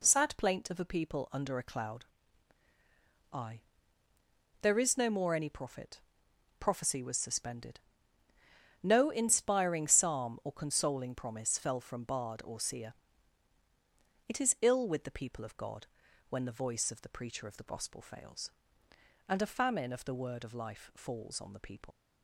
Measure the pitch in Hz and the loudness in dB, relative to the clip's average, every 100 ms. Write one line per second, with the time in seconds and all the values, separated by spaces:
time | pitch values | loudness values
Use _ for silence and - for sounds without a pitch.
0 | - 277 294 - 202 185 - 180 175 170 | 8 6 4 4 2 2 -2 -6 -2 -2
1 | 160 147 131 135 143 127 - 127 110 113 | 0 -2 -2 -4 -2 -4 -4 -6 -4 -8
2 | - _ _ _ _ _ _ _ _ _ | -16 _ _ _ _ _ _ _ _ _
3 | _ _ _ 143 113 113 _ _ _ _ | _ _ _ -8 -8 -10 _ _ _ _
4 | _ _ _ _ _ _ 208 208 254 - | _ _ _ _ _ _ 4 6 4 4
5 | 240 202 180 160 151 - 127 - - - | 4 4 2 2 -2 -6 -10 -10 -14 -16
6 | _ _ _ _ _ _ - 185 - 135 | _ _ _ _ _ _ 0 2 0 -2
7 | 127 123 - - 120 120 117 - _ _ | -2 -2 -2 -4 -4 -8 -10 -14 _ _
8 | _ _ _ _ - - - _ 180 226 | _ _ _ _ -20 -20 -20 _ 6 8
9 | 294 226 226 - - 202 180 170 151 - | 6 2 2 2 4 2 4 0 6 6
10 | 170 143 120 117 147 - 147 - 151 139 | 6 0 -2 -4 -10 -6 -2 0 2 0
11 | 127 123 123 110 113 - 143 127 - 123 | -6 -8 -8 -4 -2 -2 0 -2 -4 -8
12 | 120 131 117 113 - 110 - 131 110 - | -4 -2 -2 -8 -10 -6 -4 -4 -10 -14
13 | _ _ _ _ _ _ _ _ _ _ | _ _ _ _ _ _ _ _ _ _
14 | _ _ - 233 262 - 233 254 233 151 | _ _ -10 0 2 6 6 6 4 0
15 | - - 127 - 110 - 110 107 - _ | -2 -8 -8 -8 -10 -6 -8 -8 -14 _
16 | _ - _ 131 127 113 131 117 - 113 | _ -20 _ -2 -2 -2 -2 0 -2 -4
17 | - - 120 - 107 - - - - - | -12 -10 -8 -8 -10 -12 -10 -8 -8 -10
18 | - - - - - _ _ _ _ - | -14 -14 -12 -12 -12 _ _ _ _ -20
19 | - _ - 190 208 - 254 208 123 127 | -20 _ -2 0 0 2 2 2 -2 -4
20 | - 127 127 120 117 120 113 104 - - | -4 -4 -4 -4 -8 -6 -6 -8 -16 -12
21 | - 117 104 - 98 101 - 95 - - | -6 -6 -6 -8 -10 -12 -12 -14 -16 -20
22 | _ _ | _ _